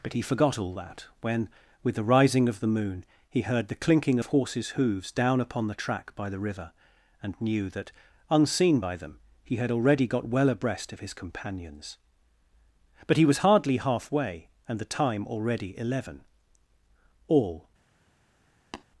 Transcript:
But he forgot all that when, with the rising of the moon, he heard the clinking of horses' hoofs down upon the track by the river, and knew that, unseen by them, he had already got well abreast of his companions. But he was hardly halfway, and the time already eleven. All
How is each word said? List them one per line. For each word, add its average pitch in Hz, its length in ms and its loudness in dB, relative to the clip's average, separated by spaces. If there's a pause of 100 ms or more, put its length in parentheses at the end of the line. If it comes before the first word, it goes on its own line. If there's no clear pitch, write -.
But - 100 -8
he 120 80 0
forgot 135 360 2
all 92 180 -6
that 90 300 -14 (160)
when, 113 280 -2 (340)
with 123 120 -2
the 110 80 -2
rising 123 460 6
of 107 100 -6
the 113 80 -2
moon, 107 380 -2 (240)
he 127 120 -2
heard 117 260 -2
the 113 80 -6
clinking 147 440 2
of 117 100 -2
horses' 123 440 0
hoofs 107 400 -2
down 127 300 0
upon 117 260 -4
the 104 80 -4
track - 400 -8
by 101 140 -6
the 98 100 -6
river, 98 320 -6 (500)
and 98 200 -8
knew 107 300 0
that, - 200 -10 (400)
unseen 156 500 4
by 90 180 -4
them, 80 240 -14 (220)
he - 140 -4
had 117 160 -2
already 131 340 4
got 123 220 -4
well 131 220 2
abreast 110 420 -4
of 98 80 -16
his 101 140 -10
companions. 85 840 -12 (1080)
But 151 80 4
he 156 100 6
was 143 120 4
hardly 190 400 4
halfway, 113 720 -4 (200)
and 110 120 -4
the 110 60 -6
time 113 400 -2
already 110 520 -4
eleven. 117 480 -6 (1040)
All 98 400 2 (1300)